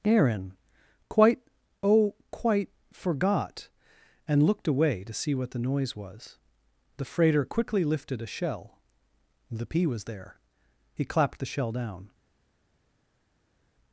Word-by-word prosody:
Aaron 115 - +3 0.5
quite, 220 +3 +7 0.4
oh, 210 0 +5 0.2
quite! 210 -5 0 0.2
forgot, 185 +3 -1 0.6
and 145 -1 +5
looked 210 +3 +1
away 140 -9 +2
to 110 - -11
see 145 +5 -1
what 130 -1 -4
the 125 - -6
noise 135 +1 -1
was. 100 -3 -13 0.6
The 135 - -5
freighter 155 -1 +3
quickly 210 - -1
lifted 140 -6 -3
a - - -8
shell. - - -6 0.7
The 115 0 -6
pea 170 +2 +1
was 120 - -3
there. 105 -5 -12 0.6
He - - -2
clapped - - +1
the - - -4
shell 130 -5 -3
down. 105 -5 -7
140 Hz, 125 wpm, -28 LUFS, 115-185 Hz, 0.7 s, quite